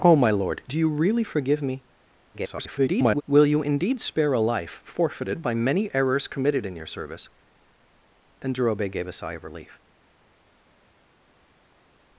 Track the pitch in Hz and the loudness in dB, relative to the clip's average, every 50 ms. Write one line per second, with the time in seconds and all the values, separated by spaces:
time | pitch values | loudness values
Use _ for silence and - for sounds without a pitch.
0 | - 175 165 147 131 110 107 98 98 90 80 - - - 131 160 160 160 151 147 | 8 8 6 8 6 4 4 2 0 -2 -4 -6 -6 -6 -2 0 0 0 0 0
1 | 160 190 226 233 220 - - 156 131 127 147 151 147 131 131 131 _ _ _ _ | 0 0 2 0 -2 -2 -4 -4 0 0 0 0 0 -4 -4 -6 _ _ _ _
2 | _ _ _ _ _ _ _ - 98 - - - - - - - 135 127 175 240 | _ _ _ _ _ _ _ -8 -8 -6 -6 -10 -10 -8 0 0 0 2 2 2
3 | 131 120 - 147 - - 139 147 147 147 147 151 143 147 143 143 165 214 269 247 | 4 4 2 2 0 4 4 6 6 6 4 0 0 0 0 0 0 0 0 -2
4 | - - - 165 151 147 135 117 110 113 120 98 85 - - - _ - - - | -4 -2 0 0 0 2 2 2 2 2 0 -2 -4 -8 -14 -18 _ -10 -2 0
5 | 170 151 - - 131 95 - 165 156 127 117 117 117 127 147 190 220 196 - 135 | 0 0 0 -4 -4 -4 -4 -4 -2 -2 0 0 0 2 2 0 -2 0 0 0
6 | 135 131 127 139 - - - 143 131 135 143 131 104 98 90 82 80 78 - 85 | 2 2 2 0 -2 -4 -4 0 0 0 0 0 -4 -4 -8 -10 -10 -10 -10 -10
7 | 80 73 80 85 - - _ _ _ _ _ _ _ _ _ _ _ _ _ _ | -10 -10 -10 -12 -14 -16 _ _ _ _ _ _ _ _ _ _ _ _ _ _
8 | _ _ _ _ _ _ _ _ - 131 127 127 123 117 107 101 104 98 95 92 | _ _ _ _ _ _ _ _ -6 -4 -2 0 2 0 2 0 -2 -4 -2 -6
9 | 90 90 87 - 104 85 85 82 90 82 78 82 76 - - - _ _ _ _ | -6 -6 -8 -8 -8 -8 -8 -10 -12 -12 -14 -14 -16 -18 -20 -20 _ _ _ _
10 | _ _ _ _ _ _ _ _ _ _ _ _ _ _ _ _ _ _ _ _ | _ _ _ _ _ _ _ _ _ _ _ _ _ _ _ _ _ _ _ _
11 | _ _ _ _ _ _ _ _ _ _ _ _ _ _ _ _ _ _ _ _ | _ _ _ _ _ _ _ _ _ _ _ _ _ _ _ _ _ _ _ _
12 | _ _ _ | _ _ _